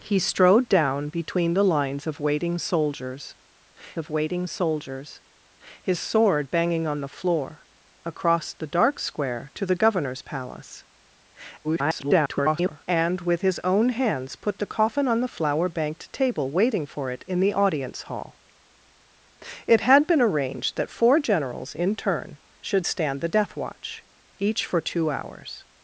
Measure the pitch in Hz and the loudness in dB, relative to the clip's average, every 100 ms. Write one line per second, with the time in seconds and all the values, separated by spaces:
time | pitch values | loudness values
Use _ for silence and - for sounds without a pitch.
0 | - 196 - - 180 214 247 180 143 139 | 0 0 0 4 6 6 6 2 4 -2
1 | 147 165 160 180 170 175 202 156 139 143 | -4 -4 -2 0 2 2 2 2 0 -2
2 | 160 147 147 147 170 175 - 170 151 143 | -6 -2 0 0 0 -4 -2 0 0 -2
3 | 131 135 - - _ _ _ - - - | -8 -10 -14 -20 _ _ _ -20 -12 -10
4 | 156 151 156 180 180 - 170 156 135 135 | -4 -2 -2 -2 -4 -2 0 0 -4 -10
5 | 147 - _ _ _ _ - - - 180 | -12 -18 _ _ _ _ -20 -8 -4 -2
6 | - 220 220 151 139 170 170 165 160 147 | 0 2 4 2 0 0 2 0 0 -2
7 | 139 - 180 165 135 151 _ _ _ _ | -6 -4 0 0 -2 -10 _ _ _ _
8 | 170 - 170 170 - - 151 170 233 - | -10 -2 2 2 0 -10 -2 2 2 0
9 | - - 139 120 143 - 180 180 220 208 | -10 -4 -4 -4 -8 -6 -2 2 2 2
10 | 139 131 - 139 127 - - - - _ | -4 -6 -8 -8 -8 -12 -16 -20 -20 _
11 | _ _ _ - - - 156 160 147 - | _ _ _ -20 -20 -8 -4 0 0 -2
12 | 139 156 143 - 143 156 180 147 - 170 | 2 4 4 2 0 2 -2 -2 -2 0
13 | 170 180 175 170 190 175 185 196 247 226 | 2 0 0 2 2 0 0 2 2 2
14 | 254 139 131 - - - 208 - 220 - | 0 0 -6 -6 -6 -4 -6 0 0 2
15 | 277 233 247 - 151 151 175 165 151 156 | 0 0 -2 0 0 2 0 0 -4 -4
16 | - - 262 165 135 156 240 208 143 - | -14 -2 0 0 -2 2 2 2 -4 -4
17 | 131 127 - 180 190 202 202 156 131 - | -4 -6 -2 2 2 2 0 0 -6 -8
18 | - 120 - _ _ _ _ _ _ _ | -8 -8 -8 _ _ _ _ _ _ _
19 | _ _ _ _ - - - 226 214 277 | _ _ _ _ -18 -12 2 4 8 6
20 | 302 320 233 151 135 135 - - 151 - | 6 4 4 2 -2 -4 -6 -4 -6 2
21 | 233 302 285 180 135 127 135 - 175 214 | 4 4 2 0 0 -6 -8 -2 -2 0
22 | 208 160 - 143 _ _ - 196 175 - | -2 -2 -6 -16 _ _ -2 -2 0 -2
23 | 151 139 165 214 202 - 127 - - - | -2 -2 0 0 0 -4 -8 -8 -14 -14
24 | _ _ _ _ 208 220 - 175 - 170 | _ _ _ _ -2 -2 -2 -2 -2 -2
25 | 156 135 - - - - - _ | -2 -2 -8 -14 -16 -18 -20 _